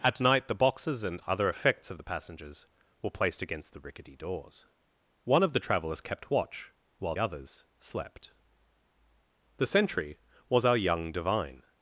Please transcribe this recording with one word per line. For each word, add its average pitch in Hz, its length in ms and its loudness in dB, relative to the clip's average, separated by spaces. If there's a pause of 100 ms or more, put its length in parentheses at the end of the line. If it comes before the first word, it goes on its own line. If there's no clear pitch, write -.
At 127 160 4
night 127 280 6
the 110 80 -2
boxes 131 480 2
and 87 240 -4
other 95 200 2
effects - 440 0
of 87 80 -12
the 87 80 -16
passengers 80 600 -10 (360)
were 104 80 -2
placed - 300 -2
against 80 320 -8
the 73 80 -16
rickety 71 340 -16
doors. 80 500 -8 (600)
One 143 180 4
of 165 100 0
the - 60 0
travellers 80 400 -2
kept - 320 -10
watch - 400 -2 (280)
while 85 200 -2
others 85 460 -6 (160)
slept. - 520 -10 (1200)
The 135 100 0
sentry 90 520 0 (300)
was 123 160 6
our 123 120 6
young 85 340 2
Divine. 80 520 -2 (200)